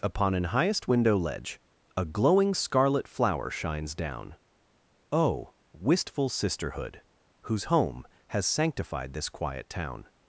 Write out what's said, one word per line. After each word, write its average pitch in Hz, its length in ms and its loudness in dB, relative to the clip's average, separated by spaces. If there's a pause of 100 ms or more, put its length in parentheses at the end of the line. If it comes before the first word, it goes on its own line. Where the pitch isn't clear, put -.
Upon 98 300 2
an 90 120 2
highest 139 420 0
window 117 300 6
ledge 78 440 -4 (340)
A 92 100 0
glowing 165 480 4
scarlet 139 540 2
flower 78 440 0
shines 76 440 -4
down. 62 420 -8 (760)
Oh, 104 420 0 (180)
wistful 131 580 0
sisterhood, - 720 -4 (400)
whose 110 240 -2
home 82 400 2 (220)
Has 101 180 -2
sanctified 76 680 -4
this 76 140 -6
quiet 67 400 -6
town! 65 380 -8 (220)